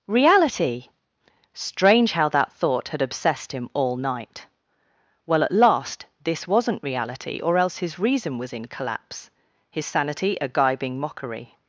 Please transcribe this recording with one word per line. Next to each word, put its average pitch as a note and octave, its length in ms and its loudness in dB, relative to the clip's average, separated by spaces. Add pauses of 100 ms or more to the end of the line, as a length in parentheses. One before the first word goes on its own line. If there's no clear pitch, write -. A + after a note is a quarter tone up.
Reality! A#3+ 800 2 (640)
Strange A3 600 4
how D#3 160 2
that C#3+ 220 2
thought C3 380 -2
had C#3 120 -4
obsessed - 500 -2
him B2 220 -8
all B2+ 240 0
night. B2+ 500 -8 (800)
Well, D#3+ 180 2
at - 80 0
last, F3+ 540 4 (180)
this E3 240 -4
wasn't A3 360 0
reality B2 560 -6
or E3+ 180 0
else F3+ 200 0
his E3+ 220 -8
reason G#3 380 -2
was B2 160 -8
in A2+ 120 -10
collapse, - 640 -10 (400)
his D3+ 160 -6
sanity D3+ 560 -2
a C#3+ 80 -4
gibing C3 520 0
mockery. A#2+ 560 -10 (120)